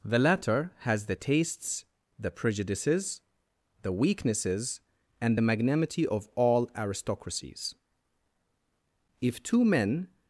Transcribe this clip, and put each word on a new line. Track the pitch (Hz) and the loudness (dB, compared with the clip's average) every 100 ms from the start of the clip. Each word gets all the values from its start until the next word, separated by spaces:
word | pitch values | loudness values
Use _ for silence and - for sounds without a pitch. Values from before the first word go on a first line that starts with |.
The | 107 117 | 2 4
latter | 143 185 - 117 175 - | 4 2 2 0 -2 -6
has | 123 107 | -2 -2
the | 107 | 0
tastes, | 95 - 151 165 - - - - _ _ - | -4 0 2 0 -4 -8 -8 -12 _ _ -8
the | 95 | -8
prejudices, | - 117 104 98 98 - 175 196 - _ _ _ _ _ _ | -2 -2 0 -2 -2 0 0 -2 -12 _ _ _ _ _ _
the | 98 | -4
weaknesses, | 92 156 196 123 104 95 98 123 - _ _ _ _ | 0 0 2 -2 -2 -2 -2 -4 -10 _ _ _ _
and | 117 113 | 0 2
the | |
magnanimity | 113 110 123 151 160 - 160 | 2 2 0 0 -2 -2 -2
of | 107 98 - | -2 -4 0
all | 120 120 123 - | 2 2 0 -4
aristocracies. | 104 98 - 101 - - 65 - - - _ _ _ _ _ _ _ _ _ _ _ _ _ _ | -6 -4 -6 -6 -8 -10 -12 -12 -12 -12 _ _ _ _ _ _ _ _ _ _ _ _ _ _
If | 123 - | -4 -4
two | - 240 | 0 2
men | 226 165 101 151 185 _ | 4 4 2 0 -4 _